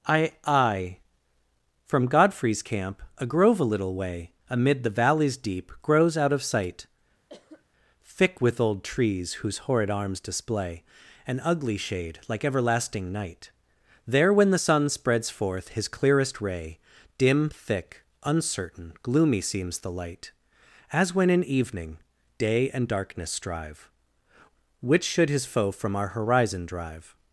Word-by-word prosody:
I 155 +2 +3 0.2
I 105 -11 +2 0.9
From 125 - +2
Godfrey's 130 - +4
camp 100 -2 -6 0.2
a 130 - -5
grove 195 - +5
a 145 - +2
little 100 -4 -2
way 90 -2 -7 0.2
Amid 130 +1 +2
the 115 - 0
valleys 140 +5 +3
deep 95 -8 -8
grows 160 +2 +4
out 145 -2 +2
of 145 -2 +1
sight, 105 -10 -3 1.2
Thick 185 -4 +1
with 120 -2 +2
old 105 -5 0
trees 95 -8 -2
whose 105 -2 -5
horrid 110 -6 0
arms 100 -2 -4
display 90 -2 -5 0.4
An 125 +1 -4
ugly 145 -11 0
shade, 90 -5 -6
like 110 -2 -5
everlasting 120 -8 -1
night; 100 -5 -9 0.6
There 145 - +5
when 205 -1 +7
the 185 -2 +4
sun 150 -4 +3
spreads 115 -4 0
forth 95 -2 -5
his 110 -3 -4
clearest 135 -2 +2
ray, 85 -5 -7 0.4
Dim, 140 +4 +4
thick, 105 - -7 0.2
uncertain, 95 - -2
gloomy 135 - +3
seems 90 -3 -4
the 90 - -9
light; 90 0 -11 0.6
As 185 +3 +2
when 185 -1 +5
in 180 0 +4
evening, 90 - -3 0.4
day 115 +4 +1
and 125 -2 -3
darkness 90 -3 -5
strive 80 -2 -8 0.9
Which 160 +8 +3
should 165 -4 +3
his 140 -2 0
foe 105 -6 0
from 100 0 -5
our 100 -1 -2
horizon 110 -6 +1
drive. 80 -2 -11
115 Hz, 140 wpm, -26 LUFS, 95-145 Hz, 1.2 s, when